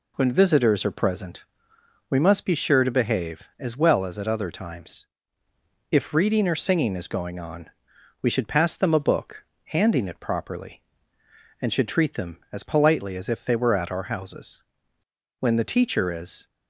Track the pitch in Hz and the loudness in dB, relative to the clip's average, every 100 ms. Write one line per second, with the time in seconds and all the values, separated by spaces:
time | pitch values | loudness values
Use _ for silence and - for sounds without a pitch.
0 | _ - 131 135 190 151 120 101 104 - | _ 0 2 4 4 6 4 2 0 0
1 | 101 90 92 - _ _ _ _ _ _ | 0 0 -8 -14 _ _ _ _ _ _
2 | _ 135 170 202 - 165 - 135 127 127 | _ 2 4 2 0 -4 2 2 4 0
3 | 113 104 85 82 - _ 131 123 165 113 | 0 0 -2 -10 -16 _ -8 2 2 4
4 | 92 95 101 110 92 - 90 85 82 - | 0 -4 -4 -2 -4 -6 -10 -10 -12 -14
5 | - _ _ _ _ _ _ _ _ 147 | -16 _ _ _ _ _ _ _ _ 0
6 | - 151 208 214 190 160 - 180 120 92 | 2 0 2 2 0 0 0 0 0 -2
7 | - 98 87 90 85 82 87 _ _ _ | -4 -4 -4 -6 -8 -10 -14 _ _ _
8 | - _ 123 - 113 156 165 - 170 156 | -20 _ -2 -2 0 0 0 0 2 2
9 | 147 92 - - _ _ - 156 220 165 | 2 0 -4 -20 _ _ -6 0 2 2
10 | 95 - - 87 - 87 92 - _ _ | -2 -6 -4 -4 -4 -10 -10 -16 _ _
11 | _ _ _ - _ _ 120 - 120 - | _ _ _ -20 _ _ -2 0 0 2
12 | 156 - 87 82 _ 104 - 151 151 160 | 0 -2 -8 -10 _ -10 0 4 4 2
13 | 98 92 95 117 - 117 120 98 87 92 | -2 -6 -4 -4 -2 0 2 2 0 -4
14 | 95 104 95 82 - - _ _ _ _ | -4 -6 -6 -10 -10 -12 _ _ _ _
15 | _ _ _ _ 123 113 110 247 240 - | _ _ _ _ 0 0 2 2 2 0
16 | 90 85 87 - - _ | -2 -4 -6 -6 -8 _